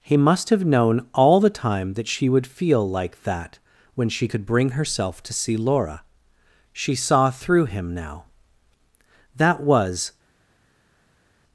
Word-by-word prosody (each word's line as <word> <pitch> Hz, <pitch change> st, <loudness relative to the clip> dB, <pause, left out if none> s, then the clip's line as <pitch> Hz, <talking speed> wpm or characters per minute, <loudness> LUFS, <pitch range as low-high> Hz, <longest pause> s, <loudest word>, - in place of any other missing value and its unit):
He 145 Hz, -, +1 dB
must 165 Hz, +7 st, +3 dB
have 220 Hz, -5 st, +2 dB
known 120 Hz, -4 st, +2 dB
all 145 Hz, +8 st, +7 dB
the 210 Hz, 0 st, +4 dB
time 100 Hz, -, -4 dB
that 115 Hz, +2 st, -7 dB
she 135 Hz, -, -1 dB
would 130 Hz, 0 st, +2 dB
feel 135 Hz, -, 0 dB
like 95 Hz, -1 st, -6 dB
that 85 Hz, -5 st, -7 dB, 0.4 s
when 120 Hz, -3 st, -1 dB
she 115 Hz, +2 st, -2 dB
could 115 Hz, -4 st, -5 dB
bring 120 Hz, +5 st, +1 dB
herself 135 Hz, -, -4 dB
to -, -, -11 dB
see 115 Hz, -1 st, -2 dB
Laura. 115 Hz, -, -2 dB, 0.7 s
She 140 Hz, -, -3 dB
saw 130 Hz, +1 st, +3 dB
through 160 Hz, +7 st, +1 dB
him 100 Hz, -8 st, -8 dB
now. 80 Hz, -2 st, -12 dB, 1.1 s
That 160 Hz, -1 st, +2 dB
was 115 Hz, -, +1 dB
125 Hz, 145 wpm, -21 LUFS, 100-145 Hz, 1.1 s, all